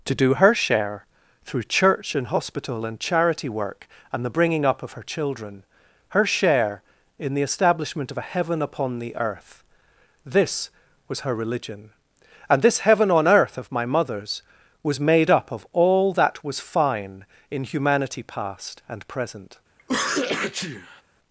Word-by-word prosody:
To 135 - -1
do 130 0 +4
her 195 +8 +7
share, 105 - 0 0.4
through - - -5
church 190 -4 +3
and 135 -4 -2
hospital 115 -4 -4
and 110 -1 -8
charity 165 -4 +1
work 105 -3 -7 0.2
and 120 - -4
the 125 - -4
bringing 165 -1 +2
up 135 -1 +2
of - - -11
her - - -13
children, 110 -10 -7 0.5
her - - +3
share 105 -2 +2 0.4
in 140 -3 -5
the 140 - 0
establishment 155 -3 0
of 140 - -9
a - - -7
heaven 170 -3 -2
upon 135 -4 -4
the 120 -1 -9
earth, 110 -6 -6 0.6
this - - +1 0.4
was - - -5
her 130 -3 -3
religion. 110 -2 -7 0.6
And - - +4
this 235 0 +5
heaven 215 -1 +5
on 160 -2 +5
earth 200 -6 +6
of 130 - -11
my 120 -1 -2
mother's 125 -8 -2 0.4
was 145 -2 -1
made 160 +2 +4
up - - +4
of - - -9
all 190 +2 +4
that 170 - +1
was 140 -2 -5
"fine" 105 - -2 0.3
in 140 -2 -5
humanity 140 -2 -1
past 100 -3 -9
and - - -12
present. - - -9
140 Hz, 150 wpm, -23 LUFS, 115-165 Hz, 0.6 s, her